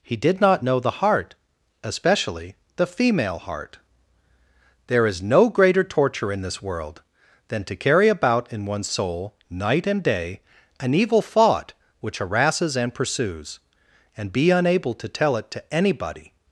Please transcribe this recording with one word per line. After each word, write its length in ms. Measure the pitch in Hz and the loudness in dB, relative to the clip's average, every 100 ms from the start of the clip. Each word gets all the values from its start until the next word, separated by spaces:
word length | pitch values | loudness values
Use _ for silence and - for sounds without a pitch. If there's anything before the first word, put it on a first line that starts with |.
He 120 | - | -8
did 260 | 113 147 190 | -2 0 2
not 240 | 202 190 | 2 4
know 160 | 127 131 | 2 0
the 200 | 120 - | 0 0
heart, 340 | 202 170 85 - _ _ _ _ | 0 0 -2 -16 _ _ _ _
especially 720 | 110 - 160 196 - 82 85 - _ - | -10 -2 0 0 -2 -8 -14 -18 _ -6
the 100 | 180 | -4
female 520 | - 247 196 101 85 | 0 0 2 -2 -6
heart. 400 | - 76 - - _ _ _ _ _ _ _ _ _ _ _ | -8 -10 -12 -20 _ _ _ _ _ _ _ _ _ _ _
There 200 | 123 113 | 2 2
is 160 | 90 | 0
no 280 | 98 143 233 | 2 4 4
greater 340 | - 190 185 | 4 4 2
torture 480 | 185 - 139 - 104 | 0 0 0 -2 -6
in 100 | 98 | -4
this 200 | 92 - | -6 -8
world 400 | 98 85 76 80 _ _ _ _ _ | -8 -8 -8 -14 _ _ _ _ _
than 160 | 110 98 | -8 -6
to 100 | 98 | -2
carry 320 | 139 165 220 | 2 4 4
about 440 | 196 135 120 - | 2 2 2 -2
in 140 | 110 101 | -8 -4
one's 220 | 101 101 | -4 -4
soul 480 | - 92 85 98 _ _ | -4 -4 -4 -8 _ _
night 360 | 87 104 151 196 | -4 0 0 0
and 160 | 202 | 0
day 400 | 156 98 85 95 _ _ _ _ | 0 0 -4 -12 _ _ _ _
an 140 | 127 | 0
evil 280 | 151 233 226 | 2 4 2
thought 520 | - 220 220 90 - _ _ _ | 2 4 4 2 -4 _ _ _
which 200 | 107 - | -10 -6
harasses 560 | 95 107 147 - 170 131 | -2 2 2 2 -2 -2
and 180 | 120 | -4
pursues, 680 | - 131 - 110 82 73 - _ _ _ _ _ - | -2 -4 -2 -4 -6 -14 -18 _ _ _ _ _ -10
and 160 | 101 | -4
be 180 | 123 170 | 2 4
unable 440 | 180 175 185 147 | 4 2 0 -2
to 140 | 107 107 | -8 -10
tell 280 | - 151 117 | -2 0 0
it 140 | - | -4
to 240 | - - | -14 -6
anybody. 600 | 156 196 135 82 76 - _ _ | 0 0 0 -6 -10 -20 _ _